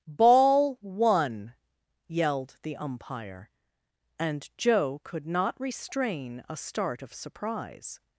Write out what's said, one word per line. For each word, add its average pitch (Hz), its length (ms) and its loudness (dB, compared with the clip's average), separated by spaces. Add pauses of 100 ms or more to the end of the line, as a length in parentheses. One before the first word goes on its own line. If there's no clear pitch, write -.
"Ball 262 720 6
one!" 175 720 0 (540)
yelled 147 560 -2
the 151 140 -8
umpire, 113 720 -10 (720)
and 151 380 -4
Joe 160 460 2
could 151 220 -8
not 180 340 -2
restrain 190 880 -6
a 156 80 -8
start 156 460 -6
of 131 120 -14
surprise. 160 840 -10 (180)